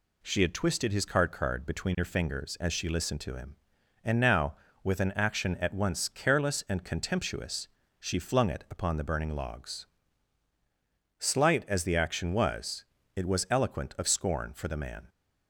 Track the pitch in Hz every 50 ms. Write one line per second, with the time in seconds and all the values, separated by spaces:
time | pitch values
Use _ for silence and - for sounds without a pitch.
0 | _ _ _ _ _ - - 104 92 80 - - - 170 160 - - 113 101 101
1 | - - - 92 87 82 - - - 65 62 64 69 - 80 - - 95 90 87
2 | 87 - - 92 85 73 69 69 73 - - - 85 85 - - - 82 82 85
3 | - - - 73 - - 65 64 60 67 69 _ _ _ _ _ _ _ _ _
4 | _ 113 113 117 123 123 110 85 73 71 - - - _ _ _ - 95 95 -
5 | 98 95 98 104 104 107 - - - 95 87 - 90 87 - 95 104 98 82 -
6 | - - _ - - 131 135 147 143 143 139 - - - 98 90 - - 85 80
7 | - - - 90 - - - - - - - - - _ _ _ _ _ _ _
8 | - - - 90 - - 131 127 120 90 67 - - _ - - 104 87 80 78
9 | 76 76 80 76 78 78 76 71 67 60 57 60 - - - - - _ _ _
10 | _ _ _ _ _ _ _ _ _ _ _ _ _ _ _ _ _ _ _ _
11 | _ _ _ _ - - - 127 143 165 170 117 - - 101 92 85 92 85 82
12 | 82 78 - - 92 85 90 110 110 69 57 55 - - - - - _ _ _
13 | _ _ _ 98 90 90 95 90 - _ 120 131 127 - - - 69 67 - -
14 | 90 - - - - 98 82 64 57 58 64 - - 80 80 76 73 62 57 53
15 | - - _ _ _ _ _ _ _